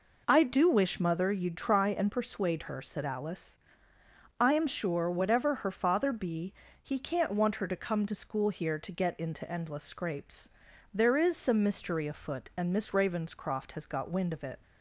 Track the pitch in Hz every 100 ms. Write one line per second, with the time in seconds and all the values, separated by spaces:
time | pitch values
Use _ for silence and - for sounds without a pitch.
0 | _ _ - 285 262 269 349 233 185 -
1 | 175 170 190 202 180 170 - 202 196 -
2 | 202 247 226 - 185 160 - 131 - 160
3 | 139 127 151 185 - - _ _ _ _
4 | _ - - _ 240 302 311 - 190 170
5 | 170 175 185 240 294 269 196 - 202 202
6 | 277 226 175 160 180 - - - - 269
7 | - 349 320 208 214 208 180 185 - 214
8 | 202 214 - 214 208 - 160 156 - 170
9 | 180 - 165 156 - 175 160 147 - -
10 | 175 147 - - - _ - - - 196
11 | 233 277 349 330 - 220 202 - - 165
12 | 147 147 - 135 - - 175 185 - 196
13 | 196 175 160 - - 135 - - - 139
14 | - 180 180 160 135 - _ _